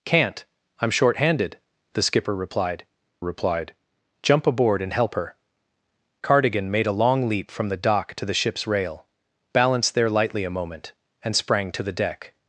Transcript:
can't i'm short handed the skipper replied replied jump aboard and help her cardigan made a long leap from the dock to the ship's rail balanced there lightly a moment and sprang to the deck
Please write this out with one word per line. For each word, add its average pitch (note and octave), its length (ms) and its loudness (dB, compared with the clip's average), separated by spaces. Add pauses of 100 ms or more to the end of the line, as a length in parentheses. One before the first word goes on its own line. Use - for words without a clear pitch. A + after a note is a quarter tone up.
can't C#3+ 400 2 (340)
i'm A#2 120 0
short B2 260 4
handed C3+ 400 0 (360)
the G#2+ 80 0
skipper G#2 340 0
replied F2+ 500 -4 (360)
replied F2 540 -4 (480)
jump D3 240 4
aboard A2+ 360 2
and F#2 100 -6
help A#2 220 0
her F2 220 -6 (880)
cardigan A2 480 2
made G#2+ 160 0
a G#2 60 2
long B2 360 2
leap G#2 220 -2
from G#2+ 180 -4
the F#2+ 80 -2
dock G2+ 400 0
to - 100 -6
the G2 80 -4
ship's - 320 -4
rail F#2+ 400 -2 (460)
balanced B2 420 2
there A2+ 160 2
lightly G#2+ 340 0
a F2+ 60 -4
moment E2+ 420 -8 (300)
and G#2+ 140 -4
sprang G2 360 0
to - 100 -6
the G2 100 -4
deck F2+ 420 -4 (140)